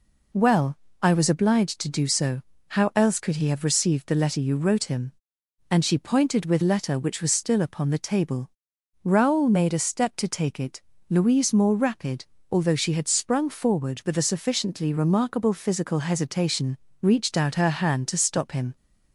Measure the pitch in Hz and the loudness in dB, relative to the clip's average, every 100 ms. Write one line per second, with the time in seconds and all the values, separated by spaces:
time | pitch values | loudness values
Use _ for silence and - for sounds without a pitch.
0 | _ _ _ 196 240 208 139 - - - | _ _ _ 2 4 4 2 -4 -18 0
1 | 175 170 160 160 202 233 185 - 151 147 | 2 4 2 2 2 2 0 -4 -6 -2
2 | 139 - 139 127 - - _ 202 202 208 | -2 0 -2 -4 -10 -20 _ 0 2 4
3 | 220 190 - 156 147 143 156 - 185 147 | 2 2 -4 -2 0 0 0 0 0 0
4 | - 151 151 147 135 139 175 208 - 127 | 0 0 0 0 -2 0 0 0 -2 -6
5 | 127 _ _ _ _ _ _ 175 - 165 | -6 _ _ _ _ _ _ 0 2 -2
6 | - 254 285 233 165 165 175 196 - 135 | 0 0 2 0 0 2 2 0 -2 -2
7 | 147 - 156 - - 226 165 - 143 151 | -2 -4 -2 -2 0 0 0 -2 -2 -2
8 | - 208 160 131 127 _ _ _ _ _ | -2 -2 0 -4 -8 _ _ _ _ _
9 | 185 196 254 311 277 190 170 165 - - | 2 4 4 2 2 4 2 0 -4 -2
10 | 240 - 196 - 151 - 131 - _ - | -4 -2 -6 -2 -4 -4 -8 -10 _ -20
11 | - 175 202 262 254 208 202 208 254 220 | -2 2 4 2 2 2 2 2 -2 -2
12 | 139 131 - - - 185 170 156 - 160 | -6 -6 -10 -20 -4 0 2 0 0 -2
13 | 160 - - 254 302 - 240 185 135 135 | -2 -4 0 -2 -2 -2 0 0 -2 -4
14 | - 165 160 180 - 247 202 - 156 147 | -4 -2 -2 -2 -2 -2 -4 -4 -2 0
15 | 156 202 247 240 226 190 - 185 165 156 | 2 2 0 -2 -2 -2 -4 -4 -2 -2
16 | 156 170 147 180 170 - 131 131 - - | -2 -2 -2 -2 -2 -2 -4 -6 -14 -2
17 | 190 233 - 170 147 170 175 151 175 131 | 2 2 0 -2 -2 2 0 2 0 0
18 | 131 175 - 175 - 139 123 - _ _ | -2 -2 -2 -2 -4 -6 -6 -10 _ _
19 | _ | _